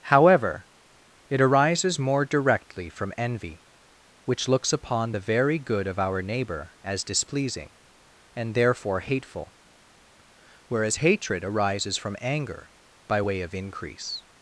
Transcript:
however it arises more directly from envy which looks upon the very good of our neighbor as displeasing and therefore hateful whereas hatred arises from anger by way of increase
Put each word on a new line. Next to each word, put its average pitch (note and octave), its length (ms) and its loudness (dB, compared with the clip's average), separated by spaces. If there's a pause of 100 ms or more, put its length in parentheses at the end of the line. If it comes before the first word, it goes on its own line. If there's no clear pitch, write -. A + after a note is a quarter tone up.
however C#3 640 6 (600)
it C#3 100 0
arises C#3+ 580 4
more C#3 280 0
directly B2+ 640 0
from G2 280 -8
envy A2+ 460 -6 (640)
which - 220 -2
looks B2+ 260 2
upon A#2 400 -2
the G#2+ 80 -4
very B2+ 400 0
good G#2+ 280 -2
of F#2+ 120 -4
our F#2+ 220 0
neighbor F#2+ 500 -6 (120)
as G2 200 -6
displeasing B2+ 680 -4 (680)
and A#2 200 -6
therefore A#2+ 460 2
hateful B2 520 -6 (1120)
whereas A2 300 0
hatred D3+ 460 2
arises G2+ 540 -2
from G2+ 240 -6
anger C3 500 -6 (360)
by G#2 140 2
way G2 220 0
of F2 120 -8
increase - 680 -10 (180)